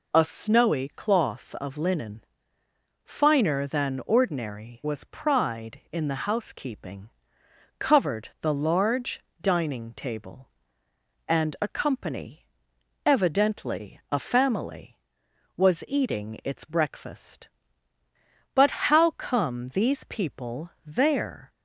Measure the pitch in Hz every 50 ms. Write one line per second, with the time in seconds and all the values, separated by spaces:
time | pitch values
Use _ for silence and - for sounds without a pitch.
0 | _ _ - 160 160 - - - - 214 214 233 247 220 156 131 131 139 _ -
1 | - - 202 180 147 117 104 - - - - - - 139 135 147 156 180 185 156
2 | 120 107 104 110 _ _ _ _ _ _ _ _ _ _ _ _ _ _ _ _
3 | _ - - - 285 294 302 285 220 165 143 139 143 139 - 147 143 139 135 131
4 | - - 208 247 254 196 160 127 117 107 104 104 110 117 120 - - 151 147 -
5 | - _ - - - 302 285 247 175 127 113 113 113 113 - - _ _ - 170
6 | 156 143 139 131 - 208 214 233 - - - - - 131 110 - - 92 95 98
7 | 98 113 _ _ _ _ _ _ _ _ _ _ _ _ _ _ - - 294 285
8 | 185 156 117 110 - - _ _ - 156 147 139 147 160 170 185 202 220 247 262
9 | 240 - - - _ _ _ _ - 196 180 175 165 151 135 120 113 113 117 -
10 | - 131 113 110 - - 104 127 131 _ _ _ _ _ _ _ _ _ _ _
11 | _ _ _ _ _ - 165 165 160 156 - - - - _ - - 294 277 -
12 | - 180 131 98 - 110 147 _ _ _ _ _ _ _ _ _ _ _ _ _
13 | _ 294 285 220 190 170 147 196 208 214 214 - - 131 101 95 107 95 - -
14 | _ _ - 143 - - - 247 269 269 233 170 113 82 85 82 82 - _ _
15 | _ _ _ _ _ _ _ _ _ _ _ - 185 190 175 - - - 269 285
16 | 277 - 123 104 104 110 110 - _ 135 139 - - _ 151 170 156 - - -
17 | - 104 - - - - - _ - _ _ _ _ _ _ _ _ _ _ _
18 | _ _ _ _ _ _ _ _ _ _ _ 262 269 285 - - - - 302 311
19 | 330 330 - - - - 254 226 175 131 120 123 123 127 - 190 220 254 285 -
20 | - _ - - 190 143 _ - 131 120 117 135 165 175 _ _ _ 151 151 202
21 | 269 311 302 214 117 95 73 - - _ _ _